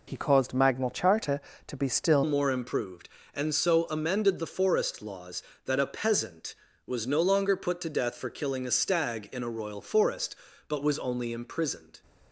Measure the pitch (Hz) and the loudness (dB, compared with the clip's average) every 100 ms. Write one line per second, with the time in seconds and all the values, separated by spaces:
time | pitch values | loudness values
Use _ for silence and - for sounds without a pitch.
0 | - 127 - 139 127 131 135 131 127 - | -12 -8 4 4 4 4 4 4 -4 2
1 | 185 220 - 143 - - - 135 135 - | 2 2 0 -4 -4 -20 -12 -4 0 0
2 | - 147 151 143 139 127 123 135 98 87 | 4 4 4 2 2 0 -2 -4 -4 -10
3 | - - - - 156 147 175 165 165 156 | -18 -20 -12 -4 0 2 4 4 2 -2
4 | 156 202 202 160 160 - 190 156 110 - | 0 2 2 2 -6 0 2 2 0 -6
5 | 104 92 90 92 - - - 131 135 - | -10 -10 -10 -12 -12 -12 -2 0 0 0
6 | 220 220 98 82 - - _ _ - 123 | 0 2 -2 -10 -16 -16 _ _ -6 -4
7 | 113 147 180 196 196 190 - 175 165 139 | 0 0 2 2 2 0 -2 -2 -2 0
8 | 123 - 123 - 139 131 127 - - 175 | -2 -2 -10 -4 -4 -4 -2 0 0 0
9 | 135 113 104 127 120 113 107 104 - 214 | 0 -4 -6 -6 -6 -6 -6 -8 0 2
10 | 175 92 - - - - _ 147 147 143 | 2 0 -8 -10 -20 -20 _ 0 0 0
11 | 131 123 120 117 120 - 160 - - - | -2 -2 -4 -6 -6 -2 -2 -4 -12 -20
12 | _ _ _ | _ _ _